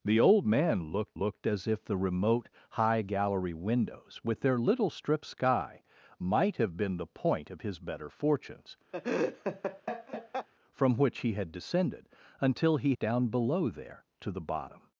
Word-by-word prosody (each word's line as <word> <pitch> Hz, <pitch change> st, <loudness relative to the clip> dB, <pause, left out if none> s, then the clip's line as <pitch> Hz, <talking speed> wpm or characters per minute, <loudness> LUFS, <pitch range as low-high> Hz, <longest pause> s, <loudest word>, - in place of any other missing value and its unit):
The 110 Hz, +2 st, +4 dB
old 205 Hz, -, +7 dB
man 110 Hz, -, +3 dB
looked 105 Hz, +3 st, -3 dB
looked 105 Hz, +2 st, -3 dB
as 100 Hz, -3 st, 0 dB
if 110 Hz, -1 st, -1 dB
the 105 Hz, -, -1 dB
remote 95 Hz, +5 st, +1 dB, 0.2 s
high 110 Hz, 0 st, +3 dB
gallery 100 Hz, -3 st, -1 dB
windows, 110 Hz, +9 st, -2 dB
with 115 Hz, -1 st, -2 dB
their 130 Hz, -2 st, +4 dB
little 205 Hz, -, +3 dB
strip 150 Hz, +1 st, -2 dB
sky, 130 Hz, -1 st, 0 dB, 0.4 s
might 195 Hz, -, +2 dB
have 105 Hz, -9 st, +1 dB
been 95 Hz, -2 st, -1 dB
the 85 Hz, -, -5 dB
point 80 Hz, -, -1 dB
of -, -, -12 dB
his -, -, -5 dB
better 75 Hz, -, -8 dB
fortunes, 150 Hz, -2 st, -2 dB, 2.0 s
from 130 Hz, -3 st, +3 dB
which 130 Hz, 0 st, +2 dB
he 115 Hz, -3 st, +1 dB
had 100 Hz, -5 st, -4 dB
descended, 175 Hz, -, -2 dB, 0.3 s
until 150 Hz, +4 st, +3 dB
he 140 Hz, -1 st, +2 dB
down 120 Hz, +3 st, +1 dB
below 120 Hz, 0 st, +1 dB
there -, -, -12 dB
to -, -, -5 dB
the -, -, -6 dB
bottom. -, -, -7 dB
115 Hz, 155 wpm, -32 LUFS, 100-130 Hz, 2.0 s, old